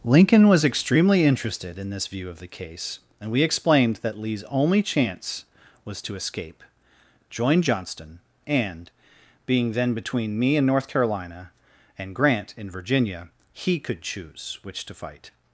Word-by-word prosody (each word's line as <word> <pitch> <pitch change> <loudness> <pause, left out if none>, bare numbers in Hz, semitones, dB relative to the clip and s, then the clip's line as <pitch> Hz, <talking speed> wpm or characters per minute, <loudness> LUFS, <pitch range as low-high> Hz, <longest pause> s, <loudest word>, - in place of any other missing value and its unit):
Lincoln 190 - +8
was 180 -6 +6
extremely 175 +4 +4
interested 110 -10 -1
in 100 0 -8
this 100 -1 -4
view 95 -1 -10
of 85 -3 -13
the 90 - -15
case, 85 -2 -9 0.2
and 110 +2 -9
we 135 +5 +3
explained 145 - +3
that 110 0 -6
Lee's 110 -1 -7
only 145 - +2
chance 130 - -2 0.4
was - - -10
to - - -7
escape, - - -8 0.7
join 140 +9 +2
Johnston, 90 - -4 0.3
and, 100 - -2 0.5
being 120 -3 0
then 125 +1 0
between 115 -1 -4
me 130 +5 +2
in 145 -3 +3
North 135 0 +1
Carolina 95 -9 -3 0.5
and 95 -1 -11
Grant 125 -5 +1
in 105 -4 -11
Virginia, 95 -2 -2 0.2
he 180 -3 -2
could - - -8
choose - - -9
which - - -9
to - - -12
fight. - - -15
115 Hz, 155 wpm, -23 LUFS, 95-140 Hz, 0.7 s, Lincoln